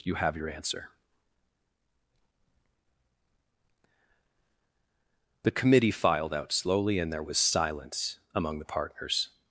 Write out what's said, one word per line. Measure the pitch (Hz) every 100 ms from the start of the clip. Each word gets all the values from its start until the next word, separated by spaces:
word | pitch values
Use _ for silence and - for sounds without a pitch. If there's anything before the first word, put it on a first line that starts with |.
You | 92
have | 87 82 80
your | 78
answer." | 73 - - - _ _ _ _ _ _ _ _ _ _ _ _ _ _ _ _ _ _ _ _ _ _ _ _ _ _ _ _ _ _ _ _ _ _ _ _ _ _ _ _ _ _ _ _ _
The | 110
committee | - 131 131 113
filed | - 92 78 78
out | 76 71
slowly | - 90 98 101 98
and | 82
there | 80
was | 78 -
silence | - - 80 76 67 - - - _
among | 101 82 76
the |
partners. | 73 - 73 - 73 - - _ _